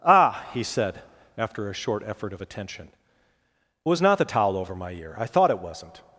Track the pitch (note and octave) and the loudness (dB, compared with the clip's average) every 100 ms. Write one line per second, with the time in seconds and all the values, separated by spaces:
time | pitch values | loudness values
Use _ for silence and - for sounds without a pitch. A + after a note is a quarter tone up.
0 | D#3+ F#3+ C#3+ G2+ - B2 A2+ - G2+ - | 6 6 6 0 -8 -6 -4 -2 -4 -6
1 | - _ _ - A2 - G2+ G2 - G#2 | -20 _ _ -8 -8 -6 -10 -6 -4 -4
2 | G#2+ G#2 G#2 F#2 F#2+ - F#2+ - D#2 _ | -6 -10 -10 -10 -12 -12 -12 -14 -18 _
3 | _ _ _ _ _ _ _ _ D#3 E3+ | _ _ _ _ _ _ _ _ -2 4
4 | G3 G3+ - A#2+ G2+ F#2+ F2+ F#2 F2+ F2 | 4 4 2 4 2 0 -4 -8 -10 -10
5 | D#2+ G#2 A#2 F3+ F3+ G#2 F2 D#2+ E2 - | -12 -8 0 4 4 2 -4 -12 -16 -20
6 | - | -20